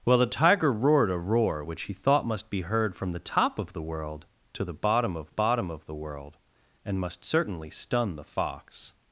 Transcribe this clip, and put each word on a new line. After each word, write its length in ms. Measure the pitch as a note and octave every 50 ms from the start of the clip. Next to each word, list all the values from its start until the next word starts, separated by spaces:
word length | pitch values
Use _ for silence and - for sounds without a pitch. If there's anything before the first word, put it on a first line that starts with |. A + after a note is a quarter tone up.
| -
Well, 140 | B2+ B2+
the 80 | A#2+ B2
tiger 480 | A#2 - - D3+ E3+ G3+ F3+ E3 C#3+ A#2
roared 380 | G#2+ A#2+ C#3+ D#3 C#3+ A#2+ F#2+
a 60 | F#2
roar 460 | F2 E2+ F#2+ A2 A#2+ A2+ F#2+ D#2+ D2+
which 200 | D2 D#2+ E2 - -
he 100 | - -
thought 320 | - - C#3 C#3+ C#3+ -
must 240 | A#2 A2 G2+ - _
be 120 | - F#2+
heard 340 | E2+ F2 A2 A2+ A2 G#2 F2+
from 160 | - G2 F#2
the 80 | E2+ E2+
top 400 | - - - F3 A3 C#4 - -
of 140 | G2 - -
the 80 | E2+
world 440 | D#2+ D#2+ D#2+ D#2 D#2 D2+ D#2 D#2 - _ _ _ _ _ -
to 100 | - G2+
the 100 | E2+ E2
bottom 400 | - - G#2 A2 A#2+ A#2+ G#2 E2+
of 200 | D#2+ D2+ -
bottom 400 | _ - G#2+ A2+ B2 A#2+ G2+ E2+
of 200 | E2 D#2 _
the 80 | - D#2
world, 420 | D2+ D#2 D2+ D2 C#2+ C#2+ D2 - _ _ _ _ _ _ _ _ _ _
and 140 | G#2 G2 F#2+
must 260 | F#2 F2 - - -
certainly 460 | - - E3 E3+ G#2+ F#2 E2 D#2 D2+
stun 460 | - - - _ B2+ A#2+ A#2+ G#2 D#2+
the 60 | D2 D2
fox. 720 | - - G2 F2 D2+ C#2 C#2+ - - - - - - _ _ _ _